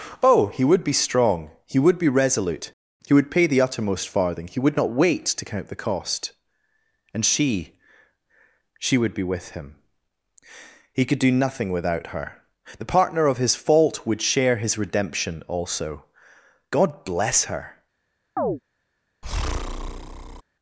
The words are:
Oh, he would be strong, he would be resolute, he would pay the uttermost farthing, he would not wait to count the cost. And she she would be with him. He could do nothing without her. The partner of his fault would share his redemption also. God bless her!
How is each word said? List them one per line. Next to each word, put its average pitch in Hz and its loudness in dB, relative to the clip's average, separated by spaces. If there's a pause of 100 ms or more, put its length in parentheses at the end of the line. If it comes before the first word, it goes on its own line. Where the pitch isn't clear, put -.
(240)
Oh, 214 6
he 127 -2
would 160 4
be 147 -2
strong, 98 2 (140)
he 135 0
would 170 6
be 170 2
resolute, 123 0 (340)
he 143 4
would 143 6
pay 175 4
the 131 4
uttermost 104 -2
farthing, 87 -2
he - -6
would 147 2
not 113 0
wait 147 0
to - -6
count 98 -8
the 95 -10
cost. - -6 (840)
And 110 -2
she 110 0 (1040)
she 135 0
would 110 2
be 95 -4
with 95 -4
him. 76 -14 (1160)
He 131 0
could 131 0
do 131 4
nothing 127 0
without 85 -2
her. - -10 (360)
The - -10
partner 170 2
of 131 2
his 123 0
fault - 2
would 107 0
share 127 2
his 107 -4
redemption 95 -4
also. 85 -6 (680)
God 151 0
bless 95 0
her! 80 -10 (2750)